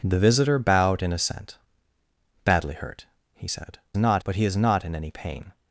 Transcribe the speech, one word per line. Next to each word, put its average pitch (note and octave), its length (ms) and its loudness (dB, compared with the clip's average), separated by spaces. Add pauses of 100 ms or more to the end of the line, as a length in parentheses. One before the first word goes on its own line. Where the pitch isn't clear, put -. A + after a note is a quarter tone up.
The F#2 160 0
visitor C3+ 380 4
bowed F#2+ 460 2
in F2 100 -2
assent. - 440 -6 (840)
"Badly E2 300 0
hurt," - 320 -14 (300)
he - 120 -12
said, - 340 -12 (180)
not, G#2 280 2
"but F2+ 120 -4
he G#2+ 80 2
is G2 120 0
not G#2 280 2
in E2 100 -6
any D#2 160 -6
pain." - 420 -10 (180)